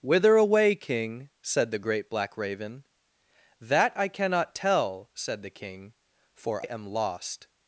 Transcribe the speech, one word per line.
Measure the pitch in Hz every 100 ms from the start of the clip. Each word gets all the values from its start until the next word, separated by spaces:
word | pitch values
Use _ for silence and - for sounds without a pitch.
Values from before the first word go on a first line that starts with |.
Whither | 127 180 214
away, | 220 208 214 214
king? | 202 - 120 113 117 139 _
said | - 143 117
the | 107
Great | 104 107 -
Black | 110 101
Raven." | - 101 98 107 127 _ _ _ _ _ _ _ _
That | 113 143 233
I | - 196
cannot | 196 190 180 165
tell," | - 196 180 107 95 104
said | - - 107
the | 98
king," | - 101 95 101 _ _ _ _
for | _ 120 107
am | - 113 101
lost." | 110 104 90 - - - _